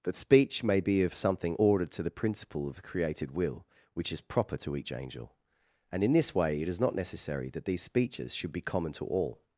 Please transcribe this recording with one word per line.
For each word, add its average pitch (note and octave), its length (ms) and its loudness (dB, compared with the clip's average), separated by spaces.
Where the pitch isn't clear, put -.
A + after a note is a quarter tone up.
That F#2 120 -4
speech - 480 6
may G2+ 160 4
be F#2+ 240 4
of F2 100 0
something F#2 440 0
ordered G2+ 340 4
to - 120 -6
the D#2+ 80 -2
principle D2+ 580 -4
of C#2 80 -10
the - 40 -18
created D#2 500 -4
will, D2+ 340 -2
which E2+ 200 -4
is D#2 80 -6
proper - 360 -2
to C#2+ 200 -6
each C2+ 160 -8
angel; B1 420 -10
and F#2+ 120 0
in A#2+ 100 4
this D#3+ 200 2
way D#2 280 2
it E2 80 -2
is F2 100 -4
not B2 160 0
necessary C#2+ 540 -4
that D2+ 160 -10
these F#2 160 -2
speeches A#2+ 520 -2
should D#2+ 200 -6
be E2 80 -4
common E2 320 -4
to - 120 -8
all. D#2 360 -2